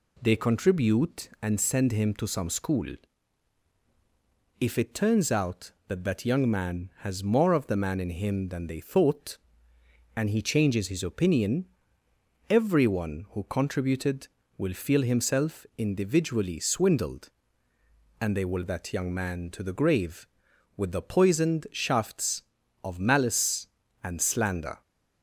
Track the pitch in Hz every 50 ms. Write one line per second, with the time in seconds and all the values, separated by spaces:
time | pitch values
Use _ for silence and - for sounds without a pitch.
0 | _ _ _ - - 110 110 - - 120 117 - - 185 190 165 120 107 107 117
1 | 160 170 _ - - - - _ - 107 107 101 - - - 131 131 127 107 107
2 | 107 107 104 - 113 104 - 104 90 85 - - - - 156 113 78 64 67 -
3 | _ _ _ _ _ _ _ _ _ _ _ _ _ _ _ _ _ _ _ _
4 | _ _ _ _ _ _ _ _ _ _ _ _ 127 120 - 127 113 - _ -
5 | 202 220 233 220 165 - 120 104 95 87 90 _ - - _ _ _ - 98 92
6 | 90 98 92 - - 113 123 139 135 120 107 95 90 90 90 87 92 95 _ -
7 | - 101 92 92 95 101 107 135 165 185 175 147 131 - 107 101 98 95 95 95
8 | 90 90 85 85 101 104 98 95 95 90 87 85 85 80 82 80 - - - 190
9 | 175 139 147 - _ - - _ _ _ _ _ _ _ _ _ _ _ _ _
10 | _ _ _ 113 110 104 104 110 107 - - 151 156 143 120 113 98 - 98 90
11 | 95 87 - - 160 185 175 123 104 98 123 175 185 _ _ _ _ _ _ _
12 | _ _ _ _ _ _ _ _ _ _ 202 233 226 208 180 151 131 110 98 90
13 | 85 78 76 80 101 - - 107 98 _ - 131 139 139 - 143 131 131 131 127
14 | - 143 135 135 - _ _ _ _ _ _ - 104 92 92 - - - 139 143
15 | 127 120 123 120 - - 139 135 151 160 - - - - _ - 113 104 98 95
16 | 98 98 123 170 160 - 123 113 98 90 85 76 - - - - 180 196 170 120
17 | 87 69 65 69 - - _ _ _ _ _ _ _ _ _ _ _ _ _ _
18 | _ _ _ _ 117 107 101 98 95 90 92 92 87 92 92 87 - - - 95
19 | 92 90 90 92 92 90 90 87 87 87 - - 98 95 90 - 143 170 160 113
20 | 90 82 82 - - _ _ _ _ _ _ _ _ _ _ - 101 87 87 90
21 | - _ - 180 185 190 170 151 160 165 165 156 - - - - - - 139 117
22 | 107 - - - - - - - _ _ _ _ _ _ _ _ - 95 90 90
23 | 95 113 135 143 127 117 - - - - - - - _ _ _ _ _ _ _
24 | - 92 87 82 - - - 120 110 101 92 85 76 71 - - _ _ _ _
25 | _ _ _ _